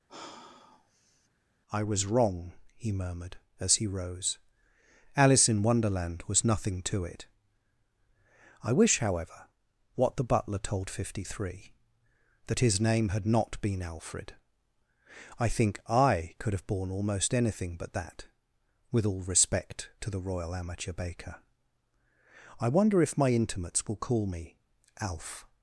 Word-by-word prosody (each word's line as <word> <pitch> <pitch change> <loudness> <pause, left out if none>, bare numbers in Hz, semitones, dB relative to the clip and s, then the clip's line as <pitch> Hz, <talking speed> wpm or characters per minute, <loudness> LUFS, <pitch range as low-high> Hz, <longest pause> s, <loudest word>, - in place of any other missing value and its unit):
"I 105 0 -2
was 105 -2 0
wrong," 100 -6 +1 0.2
he 115 -4 -6
murmured, 90 0 -8 0.2
as 95 0 +7
he 115 - -4
rose. 90 -1 -3 0.8
"Alice 135 -3 +9
in 105 -3 +1
Wonderland 95 -7 0
was 100 +1 +5
nothing 105 -4 -1
to 105 -5 -2
it. 85 - -12 1.4
I - - -3
wish, 225 +1 +6
however, 90 -7 -4 0.5
WHAT - - +1
THE - - -1
BUTLER 100 -1 0
TOLD 95 -2 -5
fifty 100 -1 -8
three 100 +2 -9 0.8
that 115 +1 -1
his 115 -6 +4
name 115 -1 +2
had 110 -1 -3
not 110 -1 +1
been 100 -4 -3
Alfred. 80 -2 -11 1.1
I 115 - +2
think 105 -1 0
I 115 -8 +3
could 110 - -4
have 95 -5 -5
borne 95 -3 -4
almost 100 +2 0
anything 95 -8 -1
but - - -11
that, - - -9 0.7
with 115 -3 +2
all 95 -3 -2
respect 90 -1 +3
to - - -6
the 100 -2 -5
royal 90 -2 -6
amateur 90 +1 -8
baker. 90 0 -11 1.2
I 115 - 0
wonder 195 - +5
if 155 - +1
my 140 -3 +4
intimates 110 -8 0
will 110 - -4
call 110 0 -1
me 85 -2 -9 0.4
Alf." 90 -7 -8
100 Hz, 135 wpm, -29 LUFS, 90-115 Hz, 1.4 s, Alice